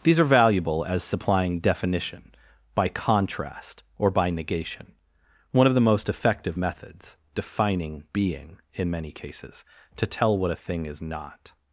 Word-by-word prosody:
These 165 0 +6
are 165 - +7
valuable 100 - +5
as 90 -1 -2
supplying 90 -1 +1
definition 90 +1 -2 0.4
by - - +2
contrast 100 -4 -2
or 100 -1 +3
by 95 -2 +2
negation, 80 0 -5 0.6
one 130 +1 +7
of 130 - +4
the 125 - +5
most 110 -2 +3
effective - - -1
methods 90 -1 -7 0.2
defining 85 -8 -2
being 100 -4 -3 0.2
in 90 -2 -2
many 80 -3 -6
cases - - -13 0.3
to - - -1
tell 110 -3 +2
what 95 -2 0
a 85 - -3
thing 85 -2 -6
is 75 -1 -10
not. 80 -1 -11
90 Hz, 150 wpm, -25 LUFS, 85-105 Hz, 0.6 s, are